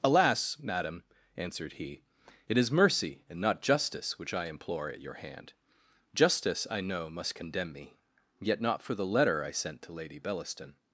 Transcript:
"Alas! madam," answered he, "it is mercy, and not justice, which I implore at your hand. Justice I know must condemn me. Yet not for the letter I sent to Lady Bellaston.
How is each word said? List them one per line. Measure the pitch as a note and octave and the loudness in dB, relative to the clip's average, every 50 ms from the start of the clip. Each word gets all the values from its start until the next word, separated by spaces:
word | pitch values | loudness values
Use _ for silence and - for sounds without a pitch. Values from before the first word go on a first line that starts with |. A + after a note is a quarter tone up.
| - | 6
"Alas! | C3+ C#3+ F3+ F3+ C#3+ - - - - - - | 8 8 8 8 6 4 2 -2 -4 -6 -6
madam," | D3+ A#2 F#2 F2 E2 D#2+ E2+ F2 - _ _ _ _ _ _ | -6 -2 -2 -2 -2 -2 -4 -8 -12 _ _ _ _ _ _
answered | - F2 F2+ - - E2 D2+ - | -6 -6 -4 -4 -6 -8 -8 -8
he, | - E2 C#2+ C#2+ - _ _ _ _ _ - - _ _ | -8 -8 -8 -8 -14 _ _ _ _ _ -20 -20 _ _
"it | - A2 | 2 4
is | B2 B2 A2+ | 4 4 4
mercy, | C3+ E3+ G3 F3+ - - - D#2 C#2 - _ _ | 6 6 6 6 6 2 -2 -4 -6 -10 _ _
and | F2 E2+ | -6 0
not | G2 A2 F#2+ - | 2 2 2 2
justice, | - - C#3 D3 - - - - - - - | 4 4 4 4 4 -2 -4 -6 -6 -6 -8
which | - E2+ - - | -6 -8 -4 -4
I | F#2 E2+ | -4 -4
implore | E2 D#2 D2 - - F2 D#2 D2+ D2+ | -4 -8 -10 -6 -4 -4 -4 -4 -6
at | A#1+ - | -8 -10
your | C2+ C2+ - | -12 -12 -12
hand. | - - - - - - - _ _ _ _ _ _ _ _ _ _ _ _ - | -12 -12 -12 -12 -14 -16 -18 _ _ _ _ _ _ _ _ _ _ _ _ 4
Justice | A#2 D3 F3+ - - - G2 E2+ - - - | 6 6 6 6 2 0 0 0 0 -4 -4
I | G#2+ G2+ | -4 -4
know | F#2 F#2+ F#2+ F2 E2 D#2+ | -2 -2 -4 -4 -4 -6
must | E2 E2+ E2+ - - | -8 -8 -8 -8 -8
condemn | - F2 E2 D#2 F#2+ F2+ E2 | -8 -10 -6 -4 -4 -4 -4
me. | C#2+ C#2+ C#2+ - - _ _ _ _ _ _ _ _ _ | -8 -12 -14 -16 -20 _ _ _ _ _ _ _ _ _
Yet | F#2+ G#2 G#2+ - | 0 0 0 2
not | A#2 A#2 G2+ - | 2 0 0 -2
for | - - A#2+ | -2 -6 -2
the | G2 G2 | -2 0
letter | F#2 G#2 B2 D3 A2+ E2 D2+ D2 | 2 4 4 4 4 4 0 -2
I | D2 | -4
sent | - - - E2 D2+ - - | -4 -4 -6 -6 -8 -10 -14
to | - | -12
Lady | E2 E2 D#2+ D2 C#2+ | -10 -10 -8 -10 -10
Bellaston. | D2 C#2+ F#2+ G2+ E2+ D2+ - - - D#2+ C#2 C#2+ _ _ _ | -8 -6 -4 -4 -4 -6 -8 -10 -12 -12 -16 -16 _ _ _